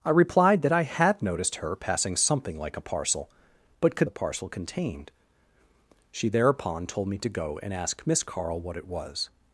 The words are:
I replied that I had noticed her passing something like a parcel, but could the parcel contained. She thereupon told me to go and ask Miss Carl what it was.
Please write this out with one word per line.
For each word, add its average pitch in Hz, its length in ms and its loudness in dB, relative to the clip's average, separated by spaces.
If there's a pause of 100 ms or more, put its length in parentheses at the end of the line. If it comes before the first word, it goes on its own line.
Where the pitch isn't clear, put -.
I - 60 -2
replied 175 540 6
that 143 80 2
I 165 120 2
had 170 380 2
noticed 90 340 -2
her 82 200 -6
passing 90 400 -2
something 110 420 0
like 76 180 -8
a - 60 -10
parcel, - 480 -4 (500)
but 165 160 4
could - 140 2
the - 60 0
parcel - 380 -6
contained. 87 640 -8 (960)
She - 180 -2
thereupon 110 580 2
told 98 220 -4
me 98 100 -4
to 117 100 -6
go 80 340 -4
and 101 100 -6
ask 90 340 -6
Miss 160 180 0
Carl 85 360 -4
what 87 160 -8
it 87 120 -10
was. 76 420 -8 (240)